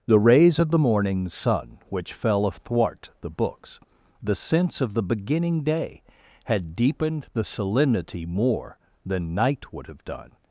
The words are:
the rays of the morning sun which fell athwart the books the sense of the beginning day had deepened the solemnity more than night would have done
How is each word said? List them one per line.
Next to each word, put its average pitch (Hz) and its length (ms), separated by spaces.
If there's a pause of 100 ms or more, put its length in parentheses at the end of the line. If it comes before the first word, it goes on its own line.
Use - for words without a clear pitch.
the 113 100
rays 131 400
of 165 140
the 165 80
morning 98 500
sun 71 480 (120)
which 92 240
fell 104 340
athwart - 640 (100)
the 82 80
books - 500 (420)
the 104 120
sense 165 480
of 107 140
the 113 80
beginning 147 580
day 151 400 (440)
had 90 300
deepened 151 580
the 113 100
solemnity 101 840
more 90 540 (260)
than 90 300
night 127 360
would 71 140
have 73 180
done 62 280 (180)